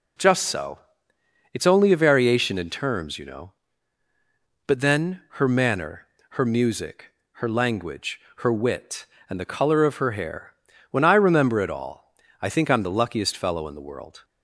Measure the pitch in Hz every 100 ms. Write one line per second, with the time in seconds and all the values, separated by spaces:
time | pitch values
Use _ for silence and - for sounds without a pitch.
0 | _ - 190 185 - 76 69 73 _ _
1 | _ _ _ _ _ - 180 190 202 170
2 | 156 139 123 123 - 95 87 - 139 107
3 | 76 - 69 67 90 _ _ _ _ _
4 | _ _ _ _ _ _ - 131 143 147
5 | 170 180 _ - 135 123 123 98 78 90
6 | _ _ _ - 120 117 120 104 80 -
7 | - _ _ - 117 113 123 107 85 71
8 | - - _ - 123 110 120 92 _ -
9 | - _ _ 95 90 - 143 156 151 -
10 | 131 104 80 82 - _ _ _ _ 135
11 | 160 208 190 160 131 110 90 69 67 76
12 | _ _ _ _ 98 - 151 127 90 101
13 | 120 113 98 - 92 85 78 73 71 67
14 | 69 - _ _